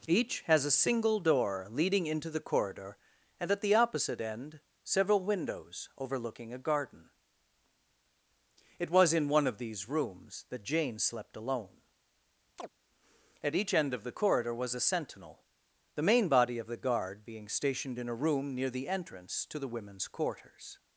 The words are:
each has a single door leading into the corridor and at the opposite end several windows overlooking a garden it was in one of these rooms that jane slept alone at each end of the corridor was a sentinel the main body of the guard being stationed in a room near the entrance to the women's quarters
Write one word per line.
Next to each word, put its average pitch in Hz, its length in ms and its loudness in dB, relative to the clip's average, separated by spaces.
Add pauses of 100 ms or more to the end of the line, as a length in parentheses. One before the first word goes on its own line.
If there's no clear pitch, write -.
each 214 340 2
has 156 240 4
a 147 60 0
single 220 480 2
door 113 500 2
leading 175 380 2
into 156 240 -2
the 151 80 -2
corridor 101 580 -2 (420)
and 175 120 -2
at 196 100 2
the 208 140 4
opposite 214 440 2
end 117 400 -6 (240)
several 196 360 2
windows 127 760 -4
overlooking 120 540 -6
a 123 60 -8
garden 131 540 -2 (1700)
it 170 100 -2
was 170 240 6
in 151 160 2
one 147 160 4
of 113 140 -2
these 107 280 -6
rooms 101 640 -4
that 117 140 -8
jane 131 340 -2
slept 110 400 -6
alone 113 440 -4 (1600)
at 151 140 0
each 196 180 0
end 147 180 4
of 110 120 -6
the 120 80 -4
corridor 123 420 2
was 123 200 -4
a 123 60 -4
sentinel 101 640 -4 (540)
the 151 100 0
main 220 220 4
body 123 280 4
of 110 120 -6
the 117 80 -4
guard 104 480 -2
being 110 240 -12
stationed 131 500 -4
in 120 100 -4
a 120 60 -2
room 139 400 0
near 131 160 -2
the 131 160 -4
entrance 170 600 -6
to 151 120 -8
the 135 100 -4
women's 101 380 -8
quarters - 720 -6 (180)